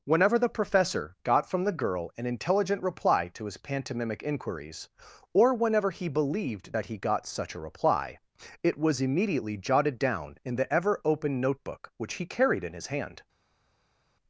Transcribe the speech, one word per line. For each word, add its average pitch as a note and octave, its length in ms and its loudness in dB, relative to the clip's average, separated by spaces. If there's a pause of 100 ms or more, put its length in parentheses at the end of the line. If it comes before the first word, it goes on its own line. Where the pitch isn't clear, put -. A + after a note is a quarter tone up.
Whenever F#3 360 4
the A#3 100 2
professor F3+ 720 0
got C3 260 4
from F3+ 160 0
the G3+ 80 2
girl F#2+ 460 -2
an A#2+ 80 -4
intelligent F3+ 560 0
reply F3 460 2
to G#2+ 180 -8
his G2+ 120 -6
pantomimic A#2+ 680 -4
inquiries, E2+ 640 -6 (420)
or A#3+ 220 6
whenever G#3+ 380 2
he F3+ 160 -6
believed D3 680 -2
that A2 140 -2
he A2 120 -8
got G#2+ 300 -2
such - 260 -6
a E2 80 -10
reply, D#2 560 0 (460)
it E3+ 140 2
was D3 240 2
immediately C3+ 560 0
jotted C3 420 0
down E2 460 -2
in B2 100 -4
the C3 180 0
ever F3 300 0
open D3 380 0
notebook C3 560 -4
which - 160 -8
he F3 120 -6
carried F#3 380 0
in F2 120 -8
his E2+ 120 -10
hand. C3+ 360 -8 (1080)